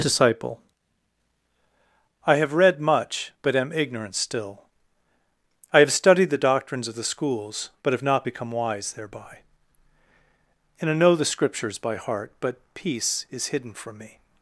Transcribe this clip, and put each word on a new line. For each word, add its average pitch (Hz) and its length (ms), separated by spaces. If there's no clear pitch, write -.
Disciple. 123 580
I 151 120
have 147 160
read 170 280
much, 151 520
but 131 120
am 131 160
ignorant 123 440
still; 101 480
I 156 80
have 147 120
studied 185 400
the 143 60
doctrines 131 500
of 110 80
the 113 80
schools, 110 680
but 139 100
have 123 100
not 135 240
become 117 280
wise 113 420
thereby; 107 460
and 165 100
I 156 40
know 175 220
the 151 100
Scriptures - 540
by 113 160
heart, 107 440
but 127 220
peace - 560
is 123 160
hidden 123 260
from 110 240
me. 110 220